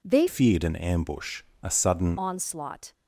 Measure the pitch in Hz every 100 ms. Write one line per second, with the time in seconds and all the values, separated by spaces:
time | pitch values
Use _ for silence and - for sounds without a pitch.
0 | 190 262 349 - 123 87 82 82 85 87
1 | 80 71 - - _ _ - - 95 87
2 | 87 85 190 185 - 165 143 - - _